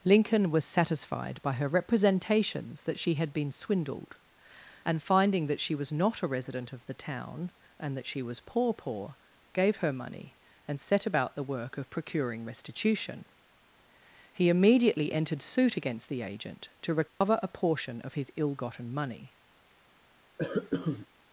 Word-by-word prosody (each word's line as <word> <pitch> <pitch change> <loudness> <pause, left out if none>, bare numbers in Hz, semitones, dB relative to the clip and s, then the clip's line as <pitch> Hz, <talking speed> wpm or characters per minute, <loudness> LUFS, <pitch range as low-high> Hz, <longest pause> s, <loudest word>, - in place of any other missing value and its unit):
Lincoln 210 0 +6
was 160 -2 +3
satisfied 125 - 0
by 140 - 0
her 140 +3 -1
representations 195 0 +2
that 160 - -2
she 170 - +2
had 155 -1 -2
been 145 -2 -2
swindled, 165 -3 -3 0.7
and 160 -2 0
finding 190 -3 +4
that 145 - -1
she 160 - 0
was 145 -1 -3
not 190 +9 +1
a - - +1
resident 130 -1 -5
of 130 -1 -14
the 135 - -8
town, 155 +5 -7 0.3
and 140 -3 -4
that 130 - -8
she 135 - -4
was 120 0 -6
poor 240 -1 0
poor, - - -8 0.4
gave 195 +2 +4
her 160 -5 0
money, 130 - -10 0.3
and 145 -1 -3
set 200 +6 +2
about 220 - +1
the 145 - -4
work 130 -2 -6
of 140 -2 -7
procuring 130 -8 -3
restitution. 195 - -2 1.1
He 180 -4 +4
immediately 195 -3 +6
entered 155 -2 -1
suit 255 -2 +4
against 120 -4 -4
the 130 -5 -4
agent 100 0 -9
to 165 - 0
recover 195 +8 +2
a 190 - -2
portion 145 - -1
of 135 - -11
his 140 -3 -4
ill 150 -3 0
gotten 120 -2 -8
money. 130 - -6
155 Hz, 155 wpm, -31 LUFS, 135-190 Hz, 1.1 s, Lincoln